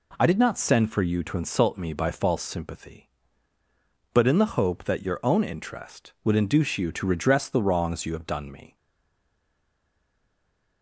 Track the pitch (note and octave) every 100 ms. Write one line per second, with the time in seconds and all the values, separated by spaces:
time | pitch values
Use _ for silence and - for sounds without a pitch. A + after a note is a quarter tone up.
0 | _ - B2+ G3 A#3+ - - B2 A2 -
1 | F2 F2 E2+ F#2 D#2+ - A2+ - E2+ D#2
2 | E2 - F#2 E2+ - - E2 E2+ - -
3 | _ _ _ _ _ _ _ _ _ _
4 | _ A#2+ A#2 E3 G#3+ - F#2+ F2 - F#2
5 | F#2 F2 B2 F#3+ D#3+ E2 - - - -
6 | - _ A2 G#2+ G2+ D3 D3 - E2+ -
7 | F#2+ E2+ B2+ C3+ - C3 G2 F2 E2+ E2
8 | E2 D#2+ D#2 D2+ C#2+ C2+ - _ _ _
9 | _ _ _ _ _ _ _ _ _ _
10 | _ _ _ _ _ _ _ _